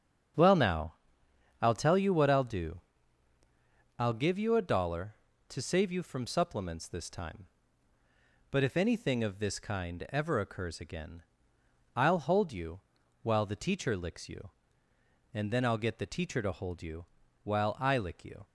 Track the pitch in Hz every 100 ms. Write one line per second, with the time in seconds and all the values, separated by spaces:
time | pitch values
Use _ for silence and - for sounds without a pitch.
0 | _ _ _ - 180 185 110 80 78 -
1 | _ _ _ _ _ _ 117 110 147 190
2 | 196 170 143 139 123 95 80 87 _ _
3 | _ _ _ _ _ _ _ _ _ -
4 | 120 110 151 185 220 226 180 104 90 85
5 | 98 - _ _ _ - - 180 196 180
6 | 165 131 120 - 175 110 92 82 - 87
7 | - - 82 - 95 _ _ _ _ _
8 | _ _ _ _ _ 139 135 165 208 233
9 | - 123 110 98 104 - - 101 87 87
10 | - 139 156 127 98 - 90 - - 85
11 | 80 85 - _ _ _ _ _ _ 120
12 | 143 180 147 190 180 95 82 85 _ _
13 | _ _ 117 110 101 104 - 196 - 95
14 | 85 - - - 101 _ _ _ _ _
15 | _ _ _ 107 104 123 127 113 113 -
16 | 98 - 180 135 101 - 92 85 85 80
17 | 85 _ _ _ 104 104 104 - 135 135
18 | 90 - - - -